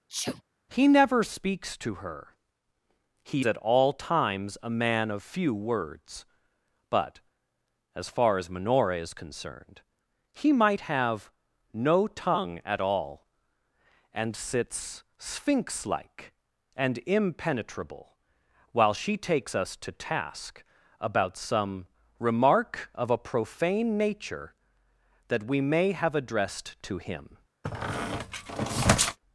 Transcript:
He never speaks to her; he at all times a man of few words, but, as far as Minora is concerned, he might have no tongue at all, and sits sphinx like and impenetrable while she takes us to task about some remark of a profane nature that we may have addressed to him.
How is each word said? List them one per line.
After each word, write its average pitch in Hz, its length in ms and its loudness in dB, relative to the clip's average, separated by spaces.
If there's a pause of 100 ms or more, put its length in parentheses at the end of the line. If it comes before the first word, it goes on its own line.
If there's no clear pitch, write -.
(680)
He 262 160 4
never 277 380 8
speaks - 540 -4
to 107 180 -4
her; 80 400 -12 (880)
he 131 220 0
at 110 120 4
all 131 360 4
times 101 720 0
a 117 80 -6
man 113 400 2
of 104 120 -6
few 175 320 -2
words, 101 680 -4 (680)
but, - 280 0 (760)
as 90 160 -10
far 110 300 2
as 87 100 -6
Minora 95 500 0
is 82 160 -8
concerned, - 680 -14 (520)
he 302 200 2
might 208 300 4
have 123 480 0 (420)
no 156 340 4
tongue 98 580 -2
at 101 160 -2
all, 90 460 0 (880)
and 110 240 -4
sits - 680 -6 (160)
sphinx - 680 -2
like - 460 -6 (440)
and 131 280 0
impenetrable 151 1120 -2 (540)
while 107 240 6
she 208 220 -4
takes - 400 -2
us 95 200 -2
to - 140 -10
task - 720 -8 (380)
about 101 360 0
some 98 500 -2 (340)
remark 127 720 2
of 120 160 -2
a 117 80 4
profane 202 800 -2
nature 208 560 -4 (720)
that 117 160 0
we 139 180 0
may 160 300 2
have 160 240 0
addressed 113 720 -4
to 92 140 -6
him. 78 400 -10 (2000)